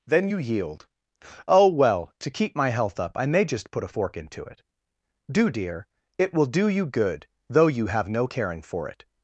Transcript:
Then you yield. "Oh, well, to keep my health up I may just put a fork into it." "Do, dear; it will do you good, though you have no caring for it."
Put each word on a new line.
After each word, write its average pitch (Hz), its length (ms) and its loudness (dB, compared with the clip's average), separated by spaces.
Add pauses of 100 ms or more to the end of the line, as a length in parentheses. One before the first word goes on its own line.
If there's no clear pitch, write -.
Then 180 220 2
you 202 100 -4
yield. 104 500 -6 (580)
"Oh, 190 220 8
well, 120 540 2
to 139 100 -8
keep 214 240 -4
my 135 140 0
health 113 320 -2
up 87 160 -4
I 123 80 -2
may 165 180 2
just 139 260 -4
put 110 140 -6
a 95 60 -8
fork - 280 -4
into 76 300 -12
it." - 160 -20 (680)
"Do, 196 220 0
dear; 90 380 -6 (320)
it 185 160 0
will 151 100 4
do 170 220 0
you 196 180 0
good, 98 400 -2 (240)
though 156 180 6
you 117 200 -2
have 101 200 -2
no 117 200 -2
caring 95 360 -6
for 82 280 -8
it." - 160 -18 (180)